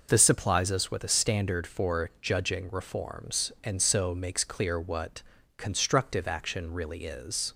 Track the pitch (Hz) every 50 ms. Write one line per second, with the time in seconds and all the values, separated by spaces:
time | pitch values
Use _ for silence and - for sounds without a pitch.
0 | _ - 123 110 - - 139 - - 104 90 87 95 98 98 95 - - 113 -
1 | - 90 - - - - 107 104 98 95 90 85 80 - - - 101 90 85 82
2 | 82 87 - _ - - 101 90 90 - 95 90 92 90 95 92 - - - -
3 | 90 - - - - - - - - - - - - 113 98 95 - - - 104
4 | 92 90 87 90 90 90 - - - - - - 104 87 85 85 85 90 85 82
5 | 82 - - - - - - - _ _ _ - - 104 95 - - - - 135
6 | - - - 98 90 87 82 80 - - - 95 85 80 85 87 82 76 82 87
7 | 87 80 78 - 64 90 110 - - - -